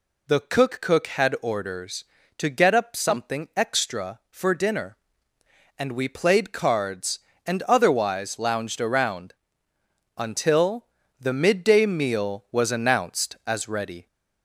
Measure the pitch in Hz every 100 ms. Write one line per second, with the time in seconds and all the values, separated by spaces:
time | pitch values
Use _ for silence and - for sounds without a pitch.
0 | _ _ - 147 _ - 254 - - 160
1 | - - 131 131 117 104 95 92 92 -
2 | - _ _ - 156 127 180 226 233 -
3 | - 123 - 139 160 - 233 - - 113
4 | 92 113 _ - 185 175 196 196 95 _
5 | _ _ _ _ _ _ _ - 139 120
6 | 131 - 170 202 196 - 156 113 98 92
7 | - - _ _ - 180 - 240 226 127
8 | 104 95 101 - 117 113 113 - 113 131
9 | 123 92 92 _ _ _ _ _ _ _
10 | _ - 113 104 165 156 180 233 _ _
11 | _ _ 131 131 175 196 175 214 214 170
12 | 135 113 101 101 _ 117 117 117 120 123
13 | 87 - - - - 113 - 107 98 87
14 | _ _ _ _